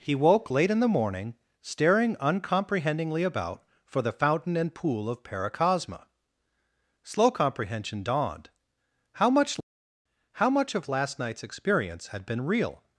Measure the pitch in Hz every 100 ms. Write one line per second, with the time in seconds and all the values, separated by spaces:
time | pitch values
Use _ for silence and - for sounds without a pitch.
0 | - 139 151 214 - 131 180 220 240 165
1 | 107 95 110 113 _ _ - - 156 208
2 | 233 202 139 190 - 180 202 196 156 156
3 | 160 156 180 117 87 92 _ _ _ 135
4 | 117 - 147 160 175 170 165 - 170 110
5 | 107 120 - 98 101 - 170 185 - 87
6 | _ _ _ _ _ _ _ _ _ _
7 | - - 240 233 143 - 101 113 104 104
8 | 95 139 117 78 - _ _ _ _ _
9 | _ - 220 269 285 - - _ _ _
10 | _ _ _ - 220 277 269 202 147 135
11 | 139 - 120 113 120 - - 196 92 82
12 | - 101 95 117 135 226 123 - _